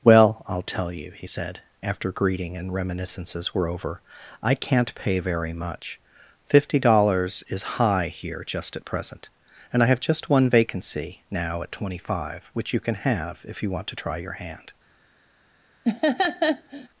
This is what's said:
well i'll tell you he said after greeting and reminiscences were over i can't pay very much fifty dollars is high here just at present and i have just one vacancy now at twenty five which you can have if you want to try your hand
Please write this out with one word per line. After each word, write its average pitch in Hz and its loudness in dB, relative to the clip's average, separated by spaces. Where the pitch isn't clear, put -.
well 110 8
i'll 92 -2
tell 90 -4
you 87 -10
he - -14
said 90 -8
after 101 -4
greeting 92 -2
and 92 -6
reminiscences 90 -4
were 87 2
over 85 -6
i 123 2
can't - 0
pay 92 -2
very 85 -2
much 85 -8
fifty 143 4
dollars 104 4
is - -6
high 98 2
here 82 -10
just - -6
at - -10
present - -8
and 120 2
i 120 4
have 127 4
just - -2
one 131 6
vacancy 92 0
now 85 -4
at 85 -10
twenty 92 -8
five 82 -8
which - -4
you 113 0
can 110 -2
have 87 -2
if - -10
you 104 -2
want 90 -4
to - -10
try 78 -6
your 90 -10
hand 85 -14